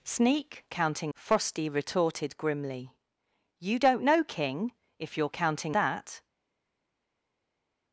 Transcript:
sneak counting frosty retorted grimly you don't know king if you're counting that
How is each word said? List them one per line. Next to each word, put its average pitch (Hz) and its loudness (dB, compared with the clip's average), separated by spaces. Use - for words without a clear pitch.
sneak - 0
counting 156 -2
frosty - 0
retorted 151 0
grimly 139 -4
you 208 -2
don't 262 4
know 302 4
king 151 -2
if - -8
you're 147 0
counting 156 -2
that 165 -2